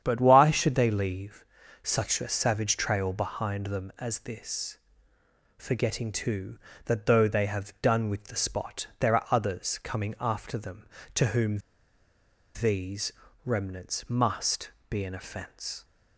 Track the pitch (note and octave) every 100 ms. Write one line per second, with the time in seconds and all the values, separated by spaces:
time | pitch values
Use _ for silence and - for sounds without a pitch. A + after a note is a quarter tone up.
0 | - A#2 B2+ D3 D#3 D#3 D#3 B2+ A#2+ G#2
1 | G2 F#2 G2+ - _ _ - - - -
2 | - - A2+ - A#2+ A2 G#2+ - - G2+
3 | F#2+ F#2+ G2 - G#2+ G2+ G2+ G2+ F#2+ -
4 | A#2+ A2+ - A2 - - - - _ _
5 | _ _ _ _ _ _ - A#2+ A#2 -
6 | A2+ - - G2+ G2 A#2 - - - A#2
7 | - A2+ A2 G#2 G2+ G2+ G2 - B2 A2+
8 | A2 G2+ - - - - - - - _
9 | A#2+ A2 - B2 G#2 F2+ - - - A2+
10 | G#2 - A#2+ A2 - A#2 G2+ G2 - -
11 | - - A#2+ A#2+ A2 G#2 - _ _ _
12 | _ _ _ _ _ - A#2 G2 F#2 G2+
13 | - - - _ B2+ A2 G2 F#2 F2+ -
14 | - B2 A#2 - - - - _ _ G#2
15 | F#2+ F#2 - F#2+ F#2 _ - - _ _
16 | _